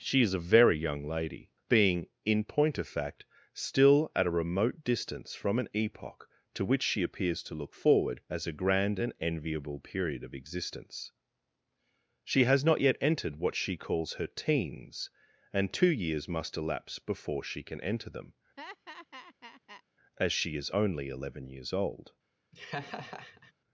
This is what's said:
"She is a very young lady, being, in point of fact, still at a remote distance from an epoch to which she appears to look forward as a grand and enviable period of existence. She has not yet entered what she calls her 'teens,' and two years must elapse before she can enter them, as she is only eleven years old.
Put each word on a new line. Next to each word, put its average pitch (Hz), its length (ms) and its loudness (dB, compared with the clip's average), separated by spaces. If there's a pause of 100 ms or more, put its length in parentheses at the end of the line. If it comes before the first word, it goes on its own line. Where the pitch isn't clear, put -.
"She 135 180 2
is 101 120 4
a 85 160 -2
very 107 300 10
young 73 260 -2
lady, 80 460 -4 (180)
being, 95 380 6 (180)
in 107 180 4
point 147 360 0
of 82 80 -4
fact, - 360 -6 (300)
still 143 640 4
at 90 100 4
a 85 120 2
remote 90 460 0
distance - 520 -4
from 104 240 0
an 120 140 -4
epoch - 540 -6 (280)
to 98 100 -2
which 131 160 0
she - 220 -2
appears 85 400 -2
to - 120 -10
look 76 200 -8
forward 87 520 2
as 85 200 -4
a 87 40 -4
grand 95 460 2
and 117 240 -2
enviable 78 580 -4
period 78 440 -4
of 64 100 -12
existence. - 760 -10 (1120)
She 131 220 4
has 135 200 2
not 160 160 4
yet 131 180 4
entered 135 360 0
what 82 180 0
she - 240 -4
calls 82 360 -2
her - 120 -4
'teens,' - 840 -4 (420)
and 98 180 2
two 180 200 4
years 80 360 0
must 82 300 -4
elapse 78 400 -4
before 78 460 -6
she - 180 -8
can 78 200 -10
enter 107 280 -4
them, 57 240 -12 (1800)
as 92 140 2
she 78 240 -2
is 71 160 -6
only 85 400 0
eleven 67 400 -8
years 65 240 -10
old. 92 400 -4 (1600)